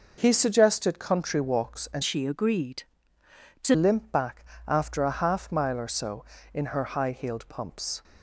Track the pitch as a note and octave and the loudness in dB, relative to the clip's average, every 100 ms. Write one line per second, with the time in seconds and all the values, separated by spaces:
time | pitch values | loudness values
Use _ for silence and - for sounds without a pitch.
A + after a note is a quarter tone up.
0 | - - A#3+ A3+ A#3+ A3 G#3+ - F#3 - | -20 2 4 4 4 6 6 6 -2 -2
1 | - F3+ - D3+ C3 A#2+ A#2 - - C#3+ | -2 -2 0 -2 2 0 0 -8 -8 -6
2 | - D3+ C3+ D3 A3 G#3+ B2+ - - _ | -4 -2 -2 0 0 0 -2 -8 -18 _
3 | _ _ _ - - _ - G3+ F3+ A3 | _ _ _ -20 -20 _ 2 4 6 2
4 | - D3 B2 - - - - D3+ D3 - | 0 -2 -2 -10 -20 -16 -2 0 0 -2
5 | C#3 C3+ E3+ F#3+ - E3 C3+ B2 A#2 - | -2 0 0 -2 -2 -2 -2 -2 -6 -6
6 | A2+ G#2 - - - D3 C#3 C#3+ B2+ C#3+ | -6 -8 -14 -20 -10 -6 -4 -4 -4 -2
7 | C3+ B2+ B2+ A2+ - - G2+ - - - | -4 -4 -6 -8 -10 -10 -10 -10 -10 -10
8 | _ - | _ -20